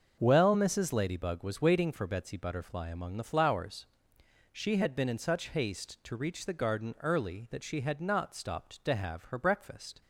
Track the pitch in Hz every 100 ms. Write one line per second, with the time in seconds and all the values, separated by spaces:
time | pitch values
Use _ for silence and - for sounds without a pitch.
0 | _ _ 117 147 190 208 202 - 185 120
1 | 95 87 87 85 98 98 160 180 170 -
2 | 92 95 - 95 90 87 - 90 82 85
3 | 87 101 117 156 156 101 87 - - _
4 | _ _ _ _ _ - 208 208 160 131
5 | 127 117 - 180 - 165 110 95 - -
6 | - 113 151 - - 170 113 107 113 -
7 | 151 170 98 95 117 131 - 156 131 147
8 | 180 202 - - - 82 - - - 117
9 | 90 82 - 123 180 202 - - - -